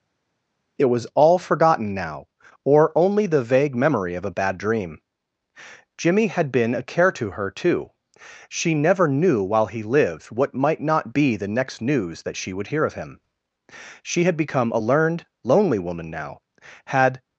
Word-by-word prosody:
It 120 - +4
was 115 -2 -3
all 170 +4 +6
forgotten 160 - +2
now, 90 -4 -8 0.4
or 150 +3 +5
only 200 +6 +3
the 150 -7 +1
vague 130 +3 +1
memory 120 - 0
of 90 - -8
a 100 - -5
bad 95 0 -3
dream. 100 -7 -4 1.0
Jimmy 205 +7 +2
had 170 -8 -2
been 120 -1 +1
a - - -5
care 180 +3 +2
to 110 -6 -6
her, 100 0 -6
too; - - -2 0.6
she 165 -2 -1
never 180 +4 +3
knew 140 - +2
while 110 +3 +1
he 110 +3 -9
lived 125 +8 0
what 130 +4 -2
might 145 +5 0
not 155 -6 -1
be 140 -6 +2
the 100 -1 -7
next 130 +3 -4
news 110 - -2
that - - -9
she 95 - -7
would 100 +2 -8
hear 155 +5 0
of - - -5
him. - - -13 0.8
She 175 0 0
had 185 -3 +1
become 130 -7 -1
a - - 0
learned, 155 +9 +1 0.2
lonely 195 - +3
woman 85 -2 -8
now, 80 - -11 0.4
had 130 -1 +1
130 Hz, 175 wpm, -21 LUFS, 105-160 Hz, 1.0 s, all